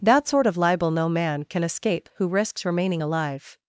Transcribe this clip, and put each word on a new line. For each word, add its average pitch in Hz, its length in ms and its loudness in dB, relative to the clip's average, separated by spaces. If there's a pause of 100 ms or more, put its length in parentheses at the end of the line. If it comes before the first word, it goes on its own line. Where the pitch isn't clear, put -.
That 254 240 4
sort 277 200 2
of 175 100 0
libel 175 320 2
no 160 180 0
man 165 360 -2
can 170 200 -4
escape 170 520 -4
who 190 120 -2
risks 196 380 -4
remaining 175 380 0
alive. 151 580 -6 (180)